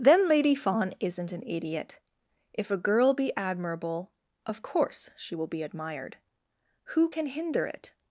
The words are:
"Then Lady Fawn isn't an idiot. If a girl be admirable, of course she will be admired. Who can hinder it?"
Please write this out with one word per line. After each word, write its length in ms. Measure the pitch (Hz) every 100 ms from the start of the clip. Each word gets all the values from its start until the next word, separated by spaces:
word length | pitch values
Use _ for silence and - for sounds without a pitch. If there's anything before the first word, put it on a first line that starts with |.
"Then 240 | 254 359 370
Lady 280 | 302 285
Fawn 400 | 277 - 220 185 -
isn't 320 | 180 175 175
an 120 | 175
idiot. 540 | - 165 156 160 - - _ _ _ _ _
If 160 | - -
a 80 | 196
girl 340 | 202 214 262
be 240 | 269 269 -
admirable, 760 | 190 180 175 165 165 165 190 _ _ _ -
of 160 | 208
course 480 | - 349 - - - -
she 180 | - 165
will 100 | 160
be 160 | 160
admired. 540 | 151 160 156 151 - - _ _ _ _ _ _ -
Who 160 | 320 330
can 180 | 320
hinder 400 | 294 277 339 220
it?" 300 | 156 - - _ _